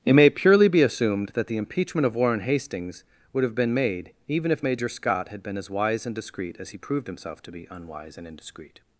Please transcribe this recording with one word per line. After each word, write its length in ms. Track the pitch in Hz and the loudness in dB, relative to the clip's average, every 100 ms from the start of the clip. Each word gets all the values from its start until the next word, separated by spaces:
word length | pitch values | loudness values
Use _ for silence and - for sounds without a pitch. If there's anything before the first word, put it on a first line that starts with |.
It 100 | - | 8
may 160 | 139 147 | 8 8
purely 380 | - 185 202 208 | 6 4 6 6
be 140 | 170 | 6
assumed 500 | 127 - 113 101 101 | 2 2 0 0 -4
that 120 | - 110 | -6 -4
the 100 | 110 | -6
impeachment 480 | 107 - 180 165 | -4 -4 -2 0
of 100 | 131 | 0
Warren 240 | 113 123 113 | 2 0 0
Hastings 640 | 98 139 - 92 90 - _ _ _ | 0 -2 -2 -8 -8 -12 _ _ _
would 100 | 135 | -2
have 100 | 127 | -2
been 200 | 110 117 | 0 0
made 380 | 123 123 90 85 _ - | 0 0 -4 -10 _ -4
even 220 | 156 165 | -2 0
if 140 | 151 | 0
Major 280 | 139 123 120 | 0 -2 -4
Scott 400 | - 123 92 92 | -4 -2 -2 -4
had 120 | 104 | -10
been 160 | 104 98 | -8 -8
as 120 | 95 | -6
wise 360 | 98 107 113 | -2 0 -2
and 100 | 120 | -4
discreet 420 | 110 - - 87 - | -8 -10 -8 -10 -10
as 100 | 92 | -14
he 80 | 98 | -14
proved 300 | - 143 113 | -4 -4 -4
himself 340 | 87 - 78 | -10 -12 -12
to 80 | - | -14
be 160 | 85 - | -16 -14
unwise 480 | 90 82 76 78 82 | -14 -12 -14 -14 -16
and 100 | 82 | -16
indiscreet. 520 | 78 - - 76 - _ | -16 -16 -16 -20 -20 _